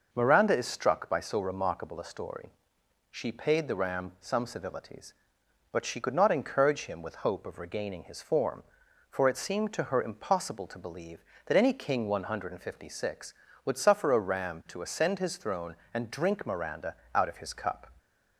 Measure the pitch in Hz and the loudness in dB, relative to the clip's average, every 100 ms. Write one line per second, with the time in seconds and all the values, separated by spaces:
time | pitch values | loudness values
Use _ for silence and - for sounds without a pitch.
0 | _ 123 120 165 214 135 120 - - 80 | _ 2 8 8 8 2 0 0 2 2
1 | - 85 - 110 95 92 95 85 80 80 | 0 -2 0 -2 -2 0 0 -2 -6 -10
2 | - - 87 - - _ _ _ _ _ | -12 -10 -10 -10 -14 _ _ _ _ _
3 | _ - - - - 160 143 98 92 90 | _ -8 -8 -2 2 2 2 -2 -2 -2
4 | 92 - - 123 120 - 90 80 - - | -6 -12 -2 -2 -2 -6 -8 -8 -12 -18
5 | - _ _ _ _ _ _ 117 - 123 | -18 _ _ _ _ _ _ -2 -2 -4
6 | - 139 214 160 - - 139 143 - 82 | -2 4 4 4 0 4 4 2 -6 -8
7 | 80 - 113 95 95 87 85 107 104 90 | -10 -4 -2 -2 -8 -12 -8 -6 -6 -8
8 | 78 - - 156 107 - - _ _ _ | -12 -16 0 2 2 -4 -18 _ _ _
9 | _ - 135 127 - 202 214 - 139 127 | _ 2 2 2 -2 -2 -2 -2 0 0
10 | 120 104 - 185 - 110 90 92 90 87 | 0 -8 2 2 2 -8 -10 -10 -10 -10
11 | 82 82 _ - - 165 262 262 - 127 | -12 -14 _ -20 4 6 6 2 -2 0
12 | 107 101 107 107 92 90 - - 78 - | 2 0 0 -4 -4 -8 -10 -10 -14 -6
13 | - 76 - _ _ - - 123 - 185 | -6 -6 -16 _ _ -6 -4 4 4 4
14 | 151 120 92 95 92 82 - 90 82 - | 4 2 2 -2 -2 -6 -10 -8 -8 0
15 | 165 190 180 - 110 92 85 82 _ 117 | 0 2 -2 -4 -4 -4 -6 -12 _ -6
16 | 113 135 175 202 - 92 80 78 85 - | -6 0 0 0 -2 -4 -4 -4 -8 -8
17 | - 107 87 - - - 98 - - - | 0 2 2 -2 -12 -4 -4 -4 -12 -20
18 | _ _ _ | _ _ _